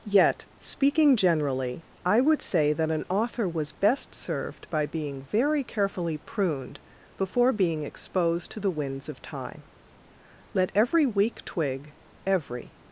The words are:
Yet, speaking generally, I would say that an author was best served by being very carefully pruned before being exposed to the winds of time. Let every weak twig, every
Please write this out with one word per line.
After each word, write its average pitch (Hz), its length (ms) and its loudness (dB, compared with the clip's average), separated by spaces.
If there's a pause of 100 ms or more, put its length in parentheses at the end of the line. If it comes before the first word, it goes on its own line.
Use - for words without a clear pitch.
Yet, 185 440 4 (120)
speaking 285 560 2
generally, 147 720 0 (220)
I 208 160 4
would 302 180 2
say 151 320 2
that 156 180 0
an 160 200 -2
author 220 360 0
was 160 260 -4
best - 420 0
served 143 560 -6
by 151 160 0
being 147 360 -6
very 277 400 0
carefully 185 540 -2
pruned 143 640 -4 (380)
before 240 340 2
being 165 320 0
exposed 170 680 -2
to 214 100 -8
the 190 100 0
winds 139 380 -4
of 143 140 -10
time. 139 420 -8 (920)
Let 185 200 2
every 277 320 4
weak - 380 0
twig, 143 500 -4 (300)
every 135 500 -2 (180)